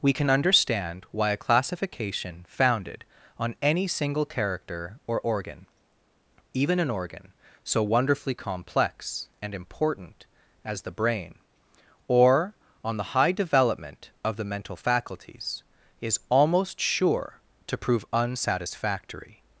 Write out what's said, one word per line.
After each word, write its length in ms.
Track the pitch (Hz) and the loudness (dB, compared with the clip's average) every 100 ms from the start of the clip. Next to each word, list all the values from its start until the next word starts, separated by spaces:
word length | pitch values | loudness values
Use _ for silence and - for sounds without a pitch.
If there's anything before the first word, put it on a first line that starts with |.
We 120 | 139 | 2
can 180 | - 143 | 2 2
understand 720 | 135 165 - - 110 87 90 - | 2 4 2 2 -2 -4 -8 -8
why 200 | 107 107 | -2 0
a 60 | 104 | 0
classification 1080 | - 120 - 175 190 - 104 - 92 85 87 | 4 2 2 -6 -6 -4 -6 -4 -8 -12 -16
founded 580 | - 131 113 92 - - _ - - | 0 2 2 -4 -12 -16 _ -20 -4
on 180 | 117 - | -4 0
any 260 | 143 165 190 | 0 0 -2
single 380 | - 143 147 | -2 -2 -2
character 760 | 151 - 101 92 - 85 87 107 | -2 -2 -2 -4 -8 -8 -8 -10
or 140 | - 113 | -4 -2
organ, 480 | 117 107 92 76 - _ _ _ _ _ _ _ _ | 0 -2 -4 -14 -20 _ _ _ _ _ _ _ _
even 260 | 131 143 180 | -2 2 2
an 100 | 151 | 0
organ 440 | 104 87 - - _ - _ | -2 -4 -10 -18 _ -20 _
so 200 | - 117 | -2 0
wonderfully 500 | 104 117 135 139 - | 4 4 4 0 -2
complex 960 | 123 - 92 - 135 104 - - - - _ | -6 -6 -8 -2 0 0 -2 -10 -10 -12 _
and 120 | 107 | -8
important 720 | 98 90 - 156 135 85 - - _ _ _ | -8 -10 -2 -2 -2 -10 -18 -20 _ _ _
as 160 | 110 104 | -8 -8
the 100 | - | -8
brain, 440 | 87 113 110 82 - _ _ _ _ _ _ - | -2 0 0 -8 -16 _ _ _ _ _ _ 2
or 480 | 123 123 139 190 _ _ _ | 6 8 6 2 _ _ _
on 140 | 113 110 | -4 -4
the 140 | 98 131 | 0 2
high 140 | 151 | 2
development 760 | 185 175 139 123 92 76 76 - _ | 2 2 4 4 2 -8 -14 -20 _
of 120 | 110 107 | -6 -4
the 60 | |
mental 320 | 101 101 - | -4 -4 -6
faculties, 880 | 90 - 123 - 92 - - - - _ _ _ _ | -4 0 0 -2 -12 -12 -14 -12 -12 _ _ _ _
is 180 | 113 - _ | -8 -8 _
almost 500 | 131 151 180 190 - | 4 6 2 0 -4
sure 600 | - - 185 107 - - _ _ - | -4 0 2 2 -2 -14 _ _ -8
to 100 | 123 | -4
prove 260 | - 120 104 | 0 0 0
unsatisfactory. 1300 | 117 120 127 - 92 87 - 107 98 - - - 110 _ _ | -2 0 -2 -2 -2 -4 -4 -4 -4 -8 -14 -14 -20 _ _